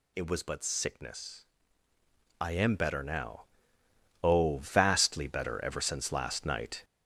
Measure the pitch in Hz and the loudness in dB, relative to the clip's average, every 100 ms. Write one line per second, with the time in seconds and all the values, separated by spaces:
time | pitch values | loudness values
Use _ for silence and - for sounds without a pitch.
0 | _ - 85 87 - 76 - - - - | _ -6 -2 -2 -2 -4 -2 -2 -2 -6
1 | 62 - - - _ _ _ _ _ _ | -12 -10 -12 -16 _ _ _ _ _ _
2 | _ _ _ _ 85 85 113 98 80 73 | _ _ _ _ -2 2 2 4 0 0
3 | 69 78 58 - - _ _ _ _ _ | -4 -4 -4 -12 -20 _ _ _ _ _
4 | _ _ 85 85 80 71 71 101 98 92 | _ _ 4 6 4 0 2 4 4 4
5 | - - 71 67 62 55 65 - - 71 | 2 0 -4 -4 -4 -4 -4 -2 -2 -2
6 | - 69 62 - 73 60 58 - - _ | -2 -2 -2 -4 -2 -2 -4 -12 -16 _